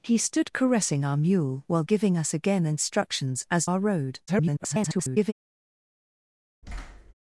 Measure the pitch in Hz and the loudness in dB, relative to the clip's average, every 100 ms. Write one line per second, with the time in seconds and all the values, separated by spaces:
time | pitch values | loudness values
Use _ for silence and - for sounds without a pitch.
0 | - 233 - 320 320 - 262 233 - 147 | 2 0 2 -2 -2 0 2 2 2 0
1 | 143 143 160 190 139 131 - 165 156 214 | 0 2 4 4 2 -4 -2 0 2 2
2 | 208 175 156 160 196 196 160 151 - 214 | 2 2 0 -2 0 2 0 0 -2 -2
3 | 196 - 131 127 - 175 160 185 208 180 | -2 -4 -4 -4 -2 0 0 0 0 0
4 | 135 127 - 202 151 147 - - 180 180 | -2 -8 -2 0 0 -2 -2 -2 -2 -2
5 | 131 131 214 - _ _ _ _ _ _ | 0 0 -2 -6 _ _ _ _ _ _
6 | _ _ _ _ _ _ - - - - | _ _ _ _ _ _ -14 -12 -12 -20
7 | - _ | -20 _